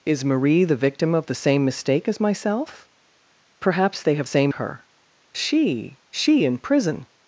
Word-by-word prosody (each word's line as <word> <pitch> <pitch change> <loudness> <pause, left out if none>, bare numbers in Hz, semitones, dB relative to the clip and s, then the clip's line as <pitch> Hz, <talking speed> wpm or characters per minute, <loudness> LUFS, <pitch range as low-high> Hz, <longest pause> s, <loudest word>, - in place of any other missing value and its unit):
Is 150 -3 -1
Marie 140 +6 +3
the 160 -5 +2
victim 140 +5 0
of 160 -1 0
the 130 - -4
same 140 +1 +2
mistake 135 - -1
as 220 -1 -2
myself? 210 +5 -3 0.7
Perhaps 190 +1 0
they 155 - +2
have 145 -3 -4
same 140 +1 +1
her? - - -8 0.5
She, 305 -1 -1
she 305 -1 +3
in 125 -2 0
prison!" 285 - -1
155 Hz, 155 wpm, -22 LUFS, 140-205 Hz, 0.7 s, Marie